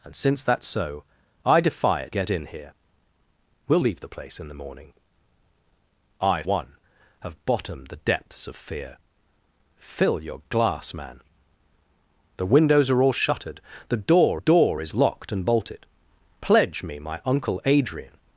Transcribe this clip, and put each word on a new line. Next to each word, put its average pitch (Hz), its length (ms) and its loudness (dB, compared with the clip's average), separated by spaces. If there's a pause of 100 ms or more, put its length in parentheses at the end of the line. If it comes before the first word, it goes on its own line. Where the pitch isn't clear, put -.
And 76 120 -18
since 139 280 0
that's - 240 0
so, 73 360 -4 (420)
I 151 160 6
defy 107 400 0
it 65 120 -10
get 98 180 -2
in 82 180 -2
here. 73 260 -14 (920)
We'll 160 120 4
leave 123 240 0
the - 80 -12
place 69 300 -12
in 78 100 -10
the 73 60 -14
morning. 69 340 -12 (1300)
I 90 220 2
one 87 320 -4 (440)
have 87 260 -12
bottomed 85 420 -4
the - 120 -14
depths - 480 -4
of 65 80 -14
fear. 67 420 -10 (800)
Fill 117 440 -2
your 71 280 -10
glass, 107 440 0
man! 69 260 -12 (1160)
The 92 80 -2
windows 143 440 6
are 127 120 4
all 135 100 4
shuttered, - 480 -4 (300)
the 117 80 0
door 120 440 4
door 117 460 4
is 80 140 -6
locked - 380 0
and 95 120 -2
bolted. 113 420 -2 (540)
Pledge 175 440 2
me 76 140 -8
my 78 280 -6
uncle 131 380 0
Adrian! 120 540 0 (200)